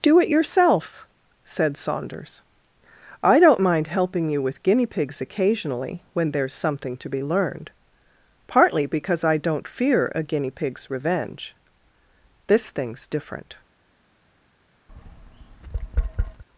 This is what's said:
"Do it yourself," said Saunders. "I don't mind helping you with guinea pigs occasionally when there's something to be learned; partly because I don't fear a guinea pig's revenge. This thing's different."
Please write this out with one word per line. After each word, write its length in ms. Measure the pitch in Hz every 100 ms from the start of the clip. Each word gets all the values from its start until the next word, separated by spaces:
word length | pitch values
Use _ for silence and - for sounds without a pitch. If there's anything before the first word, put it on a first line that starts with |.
"Do 180 | 294 330
it 100 | 330
yourself," 760 | 302 311 381 359 190 - - - _ _ _
said 320 | - - 156 147
Saunders. 680 | - 151 143 - - - _ _ _ _ _ - - -
"I 160 | 175 262
don't 220 | 339 240
mind 280 | 190 165 160
helping 420 | 185 185 180 160
you 120 | 147
with 200 | 131 135
guinea 240 | 185 240 240
pigs 340 | - 139 -
occasionally 840 | 143 - 190 220 156 123 131 170 _
when 180 | 175 165
there's 220 | 143 131
something 420 | - 165 143 131 127
to 120 | 131
be 120 | 135
learned; 480 | 143 180 165 - 156 _ _ _ _ _ _ _ -
partly 380 | 247 359 160 139
because 400 | 156 170 170 160
I 100 | 156
don't 320 | 165 156 -
fear 420 | - 254 226 127 -
a 80 |
guinea 280 | 151 151 135
pig's 380 | - 147 127 -
revenge. 640 | 131 143 180 113 - - _ _ _ _ _ _ _ _ _ -
This 220 | 220 -
thing's 380 | - 123 110 -
different." 500 | 151 - - - - _ _ _ _ _ _ _ _ _ _ _ _ _ - - - - - - - - - - - - - - - -